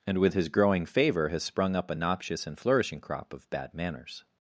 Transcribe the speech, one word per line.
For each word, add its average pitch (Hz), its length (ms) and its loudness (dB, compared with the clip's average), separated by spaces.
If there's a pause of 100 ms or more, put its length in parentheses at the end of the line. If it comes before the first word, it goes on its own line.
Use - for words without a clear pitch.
And 95 120 0
with 92 160 6
his 90 160 2
growing 98 360 4
favor 95 440 2
has 82 140 -2
sprung 95 320 0
up 90 160 -2
a 78 40 -2
noxious 85 540 -4
and 76 100 -10
flourishing 113 460 0
crop - 320 -8
of - 160 -16
bad 69 240 -6
manners. 82 520 -8 (200)